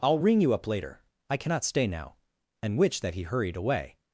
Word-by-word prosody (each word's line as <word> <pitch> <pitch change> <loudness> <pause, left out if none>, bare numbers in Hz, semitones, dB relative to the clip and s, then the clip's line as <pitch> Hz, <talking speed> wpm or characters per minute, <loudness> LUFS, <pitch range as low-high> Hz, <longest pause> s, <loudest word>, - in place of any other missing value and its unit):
I'll 155 +1 +4
ring 210 +5 +5
you - - +5
up - - -3
later. 105 -3 -5 0.3
I 140 - +1
cannot 165 +2 -2
stay 135 -4 +2
now." 85 -6 -7 0.5
And 105 +3 -2
which 195 +1 +3
that 90 - -3
he 95 -1 -6
hurried 110 -4 -2
away. - - -2
125 Hz, 220 wpm, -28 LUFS, -, 0.5 s, ring